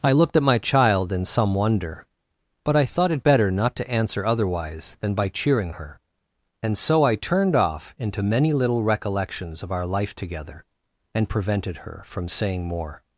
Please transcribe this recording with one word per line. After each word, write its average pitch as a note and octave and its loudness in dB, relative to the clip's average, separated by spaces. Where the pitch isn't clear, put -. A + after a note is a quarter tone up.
I C3+ 4
looked D#3 2
at D#3 6
my C3+ 4
child G#2 2
in F#2 0
some G#2 2
wonder, G2 0
but D3 0
I D3 4
thought F3 0
it D3+ -2
better A#2+ 4
not G#2 0
to B2 -6
answer A2+ -2
otherwise F2 -2
than G#2 -2
by G2+ 0
cheering G2+ -2
her, D2 -12
and G#2+ 0
so D#3 2
I A#2+ 4
turned F#3+ 0
off E2+ 0
into G#2+ -2
many C3 2
little B2 0
recollections G2 -2
of F#2 -6
our F2+ -2
life G2 -2
together E2 -10
and A2+ 0
prevented G2 -2
her E2 -14
from F2+ -6
saying F#2 -2
more. E2 -6